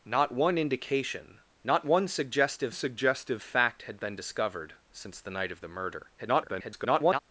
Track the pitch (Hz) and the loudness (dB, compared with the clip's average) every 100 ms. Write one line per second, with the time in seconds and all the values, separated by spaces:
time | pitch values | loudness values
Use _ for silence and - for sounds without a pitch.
0 | 104 123 143 247 165 170 151 131 - 139 | 0 2 2 4 2 2 0 -2 0 0
1 | - - - - _ _ 117 156 147 175 | 0 -8 -10 -20 _ _ 0 0 4 2
2 | 196 - 135 139 139 - 127 - 139 113 | 2 -2 0 2 2 2 -4 -2 -6 2
3 | 131 135 - 113 - 127 120 - - 104 | 2 2 -2 -6 0 2 2 0 -14 -8
4 | 104 98 - - 107 87 78 - _ - | -8 -8 -8 -2 -2 -4 -12 -16 _ -16
5 | 101 - 98 95 92 85 82 90 92 80 | -14 -12 -8 -4 -4 -6 -10 -6 -6 -8
6 | - _ 110 139 - 95 110 107 120 151 | -14 _ 0 0 2 -6 -6 -6 0 4
7 | 156 214 _ | 4 2 _